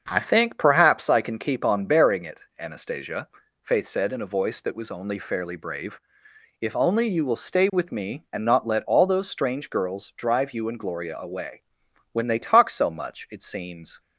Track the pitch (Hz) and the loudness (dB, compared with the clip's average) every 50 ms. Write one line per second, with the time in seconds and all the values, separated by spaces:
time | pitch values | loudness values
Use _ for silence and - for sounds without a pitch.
0 | _ - 180 - - - - 226 233 233 - - - 151 139 156 170 156 117 - | _ 0 -2 -2 0 2 2 2 2 2 -2 4 4 4 6 8 6 6 4 2
1 | - - 131 117 110 - 113 110 - 151 135 120 - 117 104 101 98 95 147 165 | 2 2 2 2 2 -2 -8 -4 -2 -4 -2 0 2 0 2 0 2 2 4 6
2 | 151 120 101 92 87 78 - - - _ _ - 82 80 78 73 - - 80 71 | 6 6 4 0 -4 -10 -14 -16 -20 _ _ -12 -12 -10 -10 -10 -6 -6 -6 -6
3 | 69 - 80 98 156 _ _ - _ _ _ _ _ - 127 107 95 - - 101 | -6 -6 -8 -8 -8 _ _ -20 _ _ _ _ _ 0 0 0 0 -2 -2 -2
4 | 95 104 127 120 107 92 101 95 95 107 120 - - - - 104 117 - 98 90 | -2 -2 -2 -4 -6 -2 0 0 0 0 -2 -4 -6 -6 -6 -6 -8 -8 -8 -8
5 | 95 104 104 95 - - 101 92 90 85 90 85 80 82 73 71 80 104 - - | -4 -4 -4 -6 -4 -4 -4 -2 -2 -4 -8 -8 -8 -8 -8 -6 -8 -8 -10 -12
6 | _ _ _ _ _ - - - - _ _ _ 113 110 - 123 131 165 202 226 | _ _ _ _ _ -20 -20 -20 -20 _ _ _ -6 -4 0 2 2 4 4 2
7 | 240 226 190 165 151 131 117 - - - - 180 190 202 196 180 180 - 123 107 | 0 2 0 0 0 0 -2 -2 -2 -2 2 2 2 4 2 0 -2 0 -4 -4
8 | 95 98 120 156 _ _ - 107 110 117 120 127 - 113 110 110 - - 110 135 | -4 -4 -6 -8 _ _ -6 -2 2 4 4 4 4 2 0 0 2 4 6 6
9 | 185 185 185 185 196 - - - 143 123 127 139 143 - - 104 95 90 95 98 | 6 6 4 0 0 -4 -2 -2 0 0 0 -4 -6 -4 -2 -2 0 0 -4 -6
10 | - - _ - - 117 117 127 139 135 - 117 110 110 120 113 104 95 87 85 | -8 -12 _ -4 0 2 2 2 0 -2 -2 -4 -4 -4 -4 -4 -6 -4 -4 -4
11 | 85 82 80 - 92 87 90 92 82 69 64 - _ _ _ _ _ _ _ _ | -4 -6 -6 -8 -8 -6 -6 -6 -6 -8 -12 -16 _ _ _ _ _ _ _ _
12 | _ _ _ 113 117 120 113 120 - - - 233 226 - - - 117 87 82 78 | _ _ _ -2 0 0 0 -2 0 6 6 6 6 6 2 0 0 0 0 -6
13 | 71 62 - - - _ 110 101 - - - 101 90 90 87 82 82 - - - | -8 -10 -10 -12 -14 _ -12 -10 -8 -8 -6 -8 -8 -8 -12 -12 -14 -16 -16 -18
14 | _ _ _ | _ _ _